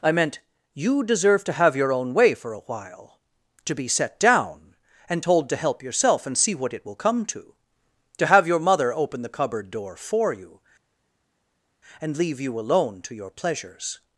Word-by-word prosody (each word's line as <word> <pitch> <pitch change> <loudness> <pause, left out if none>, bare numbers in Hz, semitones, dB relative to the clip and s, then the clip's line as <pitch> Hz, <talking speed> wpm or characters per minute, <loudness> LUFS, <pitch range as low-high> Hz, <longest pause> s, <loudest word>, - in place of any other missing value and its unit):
I 155 - +4
meant, 165 -2 0 0.3
you 255 - 0
deserve 200 -4 +3
to 180 - -4
have 165 -4 +4
your 135 0 +1
own 125 -1 -3
way - - +6
for - - -11
a - - -13
while; - - -13 0.5
to 155 - -3
be 140 -3 -7
set 120 - 0
down, - - +3 0.3
and 170 -1 -3
told 170 -5 +2
to - - -2
help - - -3
yourself, - - +2
and 130 -2 -6
see 210 - +4
what 130 -6 -6
it - - -11
will 105 - -13
come 225 - -1
to; 225 - -9 0.6
to 170 - +2
have 195 0 +8
your 170 -1 +1
mother 185 -8 +2
open 140 -5 -4
the 120 - -11
cupboard 110 -9 -5
door 95 -1 -10
for 220 0 -1
you, 95 -5 -18 1.4
and 155 -2 -6
leave 160 -5 -3
you 130 -4 -6
alone 110 - 0
to 120 - -12
your 100 -3 -13
pleasures. - - -6
155 Hz, 190 wpm, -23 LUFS, 125-185 Hz, 1.4 s, have